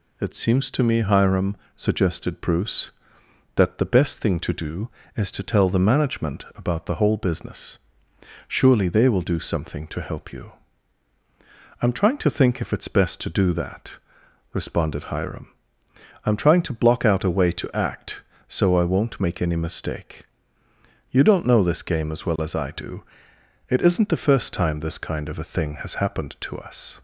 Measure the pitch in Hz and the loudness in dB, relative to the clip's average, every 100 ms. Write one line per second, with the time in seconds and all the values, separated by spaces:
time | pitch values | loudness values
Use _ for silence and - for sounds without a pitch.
0 | _ _ 98 - - 127 - - 120 113 | _ _ -4 0 2 2 0 0 2 2
1 | 101 101 95 95 98 101 _ - - 90 | 4 4 4 2 0 -6 _ -4 -2 2
2 | 95 - - 82 - 85 107 - - _ | 2 2 -6 -4 0 0 0 -6 -6 _
3 | _ _ _ _ _ - 92 - 87 123 | _ _ _ _ _ 2 2 2 2 2
4 | 143 - 107 87 - 85 78 82 117 _ | 2 -2 -2 -2 -2 -4 -4 -6 -8 _
5 | - - 101 - - 107 95 95 95 139 | -12 -6 -4 -4 -2 2 4 4 4 2
6 | 143 - 76 69 - - - 85 - 87 | 0 -2 -6 -6 -14 -8 -4 -4 -4 0
7 | 107 107 95 78 - - - - _ _ | 2 2 0 -2 -6 -12 -14 -16 _ _
8 | _ _ - - _ - 131 120 92 107 | _ _ -20 -20 _ 4 4 6 4 4
9 | 127 101 87 85 - 80 - 76 80 - | 4 2 0 -2 -2 -6 -6 -10 -8 -10
10 | 80 78 - 67 55 - _ _ _ _ | -6 -8 -8 -14 -14 -20 _ _ _ _
11 | _ _ _ _ _ - - _ 123 120 | _ _ _ _ _ -20 -20 _ -2 2
12 | 214 285 143 - 127 120 - 101 - 101 | 0 2 -2 4 2 2 -4 -4 0 2
13 | 90 - - 80 92 82 71 - - - | 2 -2 -4 0 2 0 -4 -10 -12 -12
14 | _ _ _ _ _ - - 87 80 76 | _ _ _ _ _ -6 -2 -2 0 -4
15 | - 76 80 - - _ _ _ _ - | -6 -6 -6 -10 -16 _ _ _ _ -20
16 | - - - 104 147 175 - 123 117 120 | -20 -6 -2 2 4 4 2 2 2 4
17 | 113 98 95 92 90 - - 107 87 - | 2 2 0 2 2 0 -6 -4 -4 -6
18 | - - _ _ _ - 98 90 87 95 | -12 -12 _ _ _ 0 2 2 2 0
19 | 117 - 90 - 87 85 82 - - 64 | -2 -2 -4 -2 -2 0 -2 -6 -8 -8
20 | - - - _ _ _ _ _ _ _ | -12 -20 -20 _ _ _ _ _ _ _
21 | _ 127 165 196 - 120 87 82 - 82 | _ 2 4 4 4 4 4 0 -2 -2
22 | 78 78 - 78 80 82 71 - - - | -2 -4 -4 -2 -2 -4 -6 -8 -10 -12
23 | _ _ _ _ _ _ _ 131 175 175 | _ _ _ _ _ _ _ 2 2 2
24 | 208 151 - 135 - - 82 76 78 - | 0 0 2 2 0 -2 0 0 -4 -6
25 | - 78 76 78 76 - 76 76 - - | -4 -6 -4 -8 -4 -2 -4 -4 -8 -4
26 | 101 - 71 - - - - - - - | -2 -4 -8 -10 -10 -10 -8 -6 -6 -8